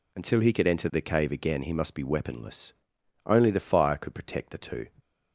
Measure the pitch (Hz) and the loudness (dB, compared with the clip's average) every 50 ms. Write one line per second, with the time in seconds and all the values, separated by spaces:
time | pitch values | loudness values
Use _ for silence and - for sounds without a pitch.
0 | _ _ _ 95 87 - 120 113 113 117 107 - 87 87 87 82 - 82 - 80 | _ _ _ -10 -2 2 2 4 4 4 2 4 2 2 2 2 -2 -2 -2 -2
1 | - - 82 78 76 69 71 71 - 80 78 71 67 76 82 80 80 - _ 76 | -2 0 0 0 2 0 -2 -4 -2 -2 -2 -2 -4 -4 -2 -2 -4 -4 _ -8
2 | 67 65 76 76 - - 60 57 55 - - - - - _ _ _ _ _ _ | -4 -2 -2 -2 -4 -6 -10 -10 -12 -14 -12 -12 -12 -14 _ _ _ _ _ _
3 | _ _ _ _ _ - 107 117 120 110 98 95 - - - 85 78 71 73 - | _ _ _ _ _ 4 4 6 6 6 4 0 0 2 4 4 4 4 2 -2
4 | - - - - - - - - - _ - - - - - 60 - - _ - | -6 -12 -12 -10 -12 -6 -6 -6 -8 _ -14 -14 -12 -10 -10 -10 -10 -12 _ -20
5 | _ _ _ _ _ _ | _ _ _ _ _ _